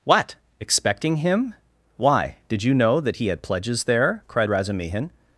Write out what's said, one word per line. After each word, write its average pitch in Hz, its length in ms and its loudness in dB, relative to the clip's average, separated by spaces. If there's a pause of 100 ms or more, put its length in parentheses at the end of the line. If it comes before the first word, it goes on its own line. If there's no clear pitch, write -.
"What? 180 300 2 (260)
Expecting 113 580 0
him? 196 360 0 (440)
Why, 113 400 2 (120)
did 107 140 -2
you 127 100 2
know 123 280 4
that 123 160 -2
he 117 100 -2
had 87 160 -4
pledges 101 400 -4
there?" 139 440 0
cried 110 220 0
Razumihin. 98 640 -2 (260)